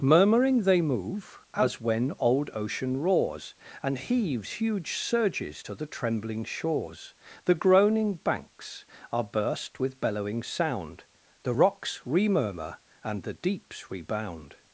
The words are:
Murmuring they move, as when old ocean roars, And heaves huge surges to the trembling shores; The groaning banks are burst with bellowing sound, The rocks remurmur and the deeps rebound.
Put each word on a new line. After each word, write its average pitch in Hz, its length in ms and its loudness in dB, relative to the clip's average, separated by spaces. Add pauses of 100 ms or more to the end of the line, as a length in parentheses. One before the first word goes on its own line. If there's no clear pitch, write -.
Murmuring 214 600 6
they 180 180 4
move, 139 580 -2 (140)
as 127 260 0
when 113 380 0
old 135 380 2
ocean 127 420 -4
roars, 139 560 0 (300)
And 139 160 -2
heaves 170 540 -2
huge 214 420 -4
surges 185 680 -2
to 104 140 -8
the 147 120 -8
trembling 113 580 -2
shores; 120 720 -6 (300)
The 180 100 4
groaning 202 640 4
banks - 680 -6 (260)
are 117 120 0
burst 110 560 -2
with 135 200 -2
bellowing 104 440 -2
sound, 101 600 -4 (360)
The 123 140 -2
rocks - 520 2
remurmur 123 760 0 (260)
and 104 180 -4
the 107 120 -6
deeps - 540 -6
rebound. 90 680 -8 (160)